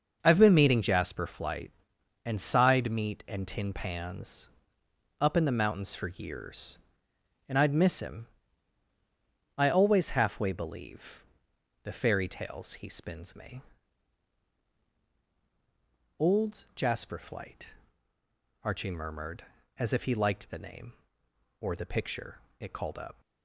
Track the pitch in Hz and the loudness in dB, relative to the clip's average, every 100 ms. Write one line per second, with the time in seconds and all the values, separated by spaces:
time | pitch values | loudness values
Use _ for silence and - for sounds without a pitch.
0 | _ _ 160 165 214 165 147 120 104 92 | _ _ 4 8 10 10 8 6 4 2
1 | 90 - 85 - 80 73 - _ _ _ | 0 -4 -8 -6 -6 -6 -8 _ _ _
2 | _ _ 117 107 - 127 127 131 117 113 | _ _ -6 0 4 6 6 4 2 -2
3 | 107 101 - 98 95 - 101 - 98 87 | -4 -6 -8 -6 -4 -4 -6 -6 -6 -6
4 | 87 98 101 - - _ _ _ _ _ | -8 -8 -10 -10 -14 _ _ _ _ _
5 | _ _ 147 170 156 120 107 92 95 - | _ _ 0 2 2 2 0 -2 -6 -4
6 | 92 - 85 67 50 - - - _ _ | -6 -8 -10 -10 -10 -8 -8 -10 _ _
7 | _ _ _ _ - 135 147 147 185 - | _ _ _ _ -2 2 4 4 4 4
8 | 65 87 117 _ _ _ _ _ _ _ | -2 -10 -16 _ _ _ _ _ _ _
9 | _ _ _ _ _ - 143 185 202 202 | _ _ _ _ _ 0 2 4 6 4
10 | - 131 107 - 98 87 82 87 76 - | 2 2 0 0 -2 -2 -6 -8 -14 -16
11 | - - _ _ _ _ _ _ - - | -18 -20 _ _ _ _ _ _ -12 -2
12 | 120 101 92 - - - - - - - | 2 2 0 -6 -10 -8 -8 -8 -6 -8
13 | - 82 90 - - 127 - _ _ _ | -8 -10 -12 -14 -16 -16 -18 _ _ _
14 | _ _ _ _ _ _ _ _ _ _ | _ _ _ _ _ _ _ _ _ _
15 | _ _ _ _ _ _ _ _ _ _ | _ _ _ _ _ _ _ _ _ _
16 | _ _ 160 208 214 - - - 127 117 | _ _ 2 2 0 -6 -16 -4 -2 -2
17 | - 85 - - - - - - _ _ | -4 -10 -10 -14 -14 -16 -20 -20 _ _
18 | _ _ _ _ _ _ 110 98 101 85 | _ _ _ _ _ _ -6 -4 -4 -6
19 | 78 78 78 87 - _ _ - 120 127 | -8 -8 -10 -10 -18 _ _ -4 -2 0
20 | - 110 104 101 - 85 92 87 123 - | 0 2 0 0 -8 -12 -12 -14 -18 -18
21 | _ _ _ _ _ _ 104 85 87 113 | _ _ _ _ _ _ -6 -6 -4 -4
22 | - - - - _ _ 107 - 80 - | -4 -10 -12 -18 _ _ -14 -8 -8 -8
23 | - - _ _ | -14 -14 _ _